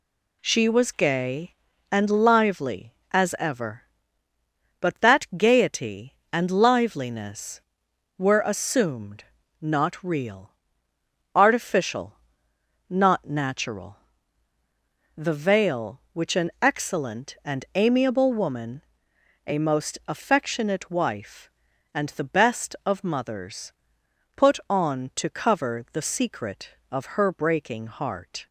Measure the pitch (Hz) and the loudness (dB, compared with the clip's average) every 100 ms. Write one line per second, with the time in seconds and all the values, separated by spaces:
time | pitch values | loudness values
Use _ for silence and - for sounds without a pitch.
0 | _ _ _ _ - 233 226 233 247 - | _ _ _ _ -2 0 2 2 0 0
1 | 160 131 127 135 175 _ _ _ _ 196 | 0 0 -4 -6 -10 _ _ _ _ 0
2 | 208 208 226 226 214 185 135 95 113 _ | 2 4 6 6 4 -2 -6 -6 -12 _
3 | _ 185 185 - 160 123 113 113 _ _ | _ 0 0 -2 -6 -4 -8 -8 _ _
4 | _ _ _ _ _ _ _ _ 180 - | _ _ _ _ _ _ _ _ -4 4
5 | 226 285 - 170 220 247 175 - 120 98 | 4 4 2 0 4 4 2 -2 -8 -10
6 | 123 _ _ 165 180 185 233 247 233 147 | -14 _ _ -2 0 4 4 4 0 -4
7 | 123 113 104 101 - - _ _ _ _ | -6 -6 -8 -10 -14 -16 _ _ _ _
8 | _ - 190 214 - 202 - 277 180 123 | _ -2 2 2 2 -4 0 0 0 -2
9 | 101 101 - _ _ _ 156 151 160 - | -10 -16 -20 _ _ _ -2 2 0 -2
10 | 185 156 120 95 92 _ _ _ _ _ | -4 -4 -4 -12 -20 _ _ _ _ _
11 | _ _ _ 180 208 233 - 202 - 104 | _ _ _ 6 6 6 2 0 0 -8
12 | 90 _ _ _ _ _ _ _ _ 185 | -10 _ _ _ _ _ _ _ _ 2
13 | 190 180 - 147 135 120 - 101 90 101 | 4 2 -2 -4 -4 -4 -8 -8 -12 -20
14 | _ _ _ _ _ _ _ _ _ _ | _ _ _ _ _ _ _ _ _ _
15 | _ - 156 147 165 214 196 123 113 131 | _ -6 -4 -2 2 4 4 -2 -6 -12
16 | _ 170 165 185 170 _ 262 - - 175 | _ -6 -2 0 -2 _ 0 0 -6 -4
17 | 131 110 143 - 151 135 - 185 220 247 | -4 -8 -12 -14 -8 -8 -4 0 2 4
18 | 262 254 262 226 170 123 113 131 _ _ | 2 2 0 0 -2 -4 -8 -12 _ _
19 | _ _ _ _ - 151 156 151 - - | _ _ _ _ -6 -2 2 0 -2 -12
20 | - 156 - 277 - - 214 190 - 175 | -10 -10 0 0 0 -4 -2 -4 -4 -2
21 | 147 104 - - - _ _ _ _ - | -2 -2 -12 -20 -20 _ _ _ _ -6
22 | 147 - 139 185 233 - - - - 196 | -4 -6 -2 4 2 2 -12 -6 -4 -2
23 | 185 143 120 104 92 - - _ _ _ | -2 -4 -6 -10 -10 -14 -18 _ _ _
24 | _ _ _ - 277 - - 196 160 131 | _ _ _ 4 4 4 -2 0 0 -2
25 | 127 - 165 - - 202 127 117 117 160 | -6 -6 -6 -2 0 2 0 -6 -8 -8
26 | - - 247 - 110 92 - _ _ 131 | -6 -2 -4 -2 -8 -8 -16 _ _ -8
27 | - - 196 165 156 165 - 113 113 - | -4 0 0 2 0 0 -2 -10 -10 -6
28 | 135 92 - - - | -6 -6 -10 -16 -14